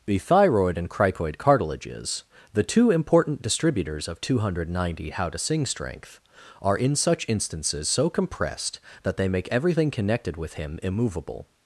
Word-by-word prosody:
The 100 -2 +2
thyroid 100 - +4
and 85 0 -6
cricoid 85 -5 0
cartilages, 140 - +1 0.3
the 105 - +2
two 230 - +5
important 160 -6 +3
distributors 110 - 0
of 85 -1 -9
two 130 -2 0
hundred 90 -6 -3
ninety 85 -1 -4
HOW - - -3
TO - - -10
SING 155 -3 0
strength, - - -7 0.4
are 100 +1 +1
in 130 +4 +1
such 165 +1 +2
instances 80 -8 -1
so - - +3
compressed - - -3 0.2
that - - -3
they 95 - +1
make 95 0 -2
everything 160 +5 +2
connected 115 -3 -2
with 80 -1 -9
him 80 0 -9
immovable. 105 +5 -4
105 Hz, 160 wpm, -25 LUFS, 85-145 Hz, 0.4 s, two